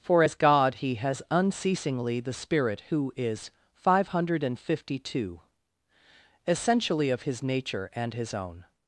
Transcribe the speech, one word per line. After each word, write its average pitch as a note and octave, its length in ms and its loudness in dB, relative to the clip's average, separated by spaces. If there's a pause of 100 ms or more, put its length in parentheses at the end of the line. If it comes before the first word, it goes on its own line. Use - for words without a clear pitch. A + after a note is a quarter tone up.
For E3+ 220 6
as D#3 120 4
God C#3+ 420 6
He C3 200 -2
has C3 340 -4
unceasingly D3+ 920 0
the B2+ 120 -8
Spirit A#2+ 560 -2
Who C#3+ 280 -2
is, A2+ 340 -4 (240)
five F#3+ 320 2
hundred E3 500 -2
fifty - 520 -4
two F#2 320 -4 (1040)
Essentially A3+ 640 2
of B2 140 0
His C3 200 -4
Nature B2+ 500 -4
and A#2+ 200 -4
His A#2 200 -6
own. F2+ 320 -8 (240)